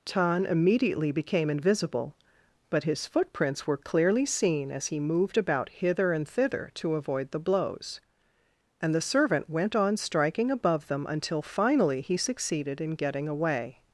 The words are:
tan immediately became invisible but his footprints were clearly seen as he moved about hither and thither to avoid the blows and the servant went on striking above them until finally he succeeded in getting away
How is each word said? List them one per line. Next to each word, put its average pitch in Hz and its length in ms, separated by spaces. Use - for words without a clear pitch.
tan 180 400
immediately 170 680
became 156 380
invisible 147 640
but 156 160
his 151 200
footprints - 640
were 147 100
clearly 190 480
seen 151 460
as 139 160
he 156 120
moved 170 380
about 165 340
hither 180 420
and 156 160
thither - 480
to 160 200
avoid 139 360
the 160 80
blows 180 600
and 160 120
the 165 80
servant 254 480
went 170 260
on 202 200
striking 175 540
above 175 380
them 143 180
until 151 360
finally 202 580
he 180 160
succeeded 147 640
in 160 160
getting 143 320
away 147 520